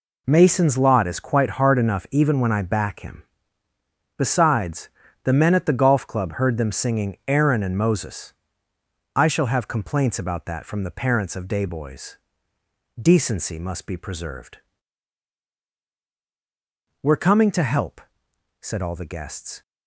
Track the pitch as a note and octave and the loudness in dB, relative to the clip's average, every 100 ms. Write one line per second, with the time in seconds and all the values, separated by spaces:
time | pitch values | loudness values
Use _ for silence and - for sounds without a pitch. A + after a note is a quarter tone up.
0 | _ _ - D#3 F3+ - E3+ B2 C3+ B2+ | _ _ 0 6 6 4 0 2 4 4
1 | F2+ E2+ - C#3+ B2+ - C3+ C3 A#2 G2 | 2 -4 -2 0 0 2 2 4 2 0
2 | - C#3 D3+ C#3+ A#2+ G#2 F2+ G#2+ G#2 - | -2 0 2 2 0 0 -2 -2 -2 -6
3 | A#1+ E2 _ _ _ _ _ _ _ _ | -14 -16 _ _ _ _ _ _ _ _
4 | _ - C#3 - D#3+ B2+ F2+ D#2+ - _ | _ -4 -2 2 4 4 -2 -8 -16 _
5 | _ _ C3 C3+ D#3+ F3+ - B2 C3+ C#3 | _ _ 0 4 4 2 0 2 4 2
6 | - A2+ F2+ E2 C3 A#2 A2 - B2 A2+ | 0 -4 -4 -2 0 0 -2 -2 -2 -2
7 | G2+ - - C#3+ D3+ A#2+ F#2+ F#2+ A2+ G2+ | -4 -6 -2 2 2 2 0 0 0 0
8 | C#2+ - - _ _ _ _ _ _ _ | -4 -14 -18 _ _ _ _ _ _ _
9 | _ - D#3 - B2 C3 - A#2 - C#3+ | _ 0 0 0 0 -2 -2 -6 -2 0
10 | C3 - F2+ E2+ - E2 - G#2+ F#2 - | 0 -2 -4 -6 -6 -10 -8 -6 -6 -4
11 | C3 A#2+ F#2+ F#2+ F#2 G2+ F#2+ E2 C#2 C2+ | -2 -2 -2 -8 -6 -4 -4 -6 -12 -14
12 | - - _ _ _ _ _ _ _ - | -18 -20 _ _ _ _ _ _ _ 0
13 | C3 F3 - G2+ - D#2+ F2+ F2 - F2+ | 4 4 4 -4 -4 -6 -6 -8 -8 -10
14 | - E2 E2 C2 A#1 - _ _ _ _ | -8 -8 -8 -10 -16 -20 _ _ _ _
15 | _ _ _ _ _ _ _ _ _ _ | _ _ _ _ _ _ _ _ _ _
16 | _ _ _ _ _ _ _ _ _ _ | _ _ _ _ _ _ _ _ _ _
17 | C3+ D3+ F3+ G#3+ G#3+ F3+ B2+ C#3 F2 - | 0 2 4 4 4 2 0 0 -2 -10
18 | _ _ _ _ _ _ - G#2 F2+ E2+ | _ _ _ _ _ _ -8 -4 -4 -6
19 | D#2+ E2 D2+ - - - _ _ | -8 -10 -10 -12 -14 -16 _ _